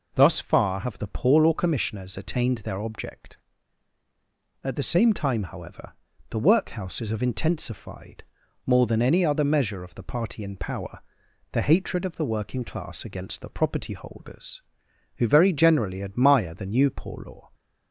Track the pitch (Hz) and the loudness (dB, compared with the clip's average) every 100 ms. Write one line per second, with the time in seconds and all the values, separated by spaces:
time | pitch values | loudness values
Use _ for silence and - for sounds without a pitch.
0 | _ - 147 - - 139 101 95 117 - | _ 4 4 4 2 2 2 -2 -6 -6
1 | 104 - 127 156 156 165 170 147 - 104 | -4 0 4 6 4 2 0 0 -2 -6
2 | 92 - - 123 123 117 107 98 110 110 | -8 -8 -4 0 0 0 -2 -4 -6 -6
3 | - - - - _ _ _ _ _ _ | -10 -12 -20 -20 _ _ _ _ _ _
4 | _ _ _ _ _ _ 135 139 - 175 | _ _ _ _ _ _ -6 -2 2 4
5 | 233 202 143 117 98 92 82 - - _ | 4 2 0 0 -4 -8 -12 -12 -16 _
6 | _ _ - 113 131 226 - - 92 - | _ _ -6 0 4 2 0 -8 -6 -4
7 | 110 110 127 - - 170 - 110 - 82 | -4 -2 -2 2 2 2 -4 -6 -10 -14
8 | - - - _ _ _ - 127 117 113 | -16 -20 -20 _ _ _ 2 4 4 2
9 | 123 175 170 147 143 151 117 98 90 - | 2 2 2 0 2 0 0 -6 -10 -10
10 | - 123 113 - 98 95 - 123 90 - | -6 -4 -4 -6 -8 -6 -6 -4 -6 -12
11 | - _ _ _ _ 120 107 180 - 180 | -20 _ _ _ _ -2 4 2 2 -4
12 | 180 - 139 110 101 131 120 104 85 - | -4 -4 -2 -2 -4 -6 -6 -6 -6 -8
13 | 107 95 92 - 98 - 156 - - 98 | -6 -8 -6 -8 -8 -2 0 0 -6 -8
14 | - - - - - - _ _ _ _ | -10 -14 -16 -14 -14 -14 _ _ _ _
15 | _ - 117 151 190 151 165 156 98 92 | _ -2 4 6 6 4 4 4 0 -4
16 | 98 110 135 135 87 82 95 113 139 - | -6 2 4 4 2 -6 -2 2 2 0
17 | - 92 90 - - _ _ _ _ | -6 -8 -10 -14 -20 _ _ _ _